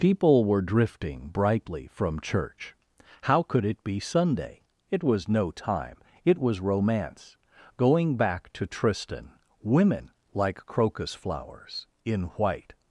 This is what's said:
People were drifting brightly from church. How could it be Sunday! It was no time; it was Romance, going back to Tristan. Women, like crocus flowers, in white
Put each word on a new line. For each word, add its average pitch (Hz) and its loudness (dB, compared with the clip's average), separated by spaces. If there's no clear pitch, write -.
People 165 6
were 101 2
drifting 85 -2
brightly 101 -2
from 80 -4
church. - -6
How 156 2
could 123 0
it 107 -4
be 98 -4
Sunday! 139 -2
It 185 -2
was 107 0
no 107 0
time; 71 -6
it 175 4
was 117 -2
Romance, 98 -2
going 147 2
back 95 -2
to - -6
Tristan. - -4
Women, 123 2
like 98 -2
crocus - -2
flowers, - -10
in 107 -2
white 95 -2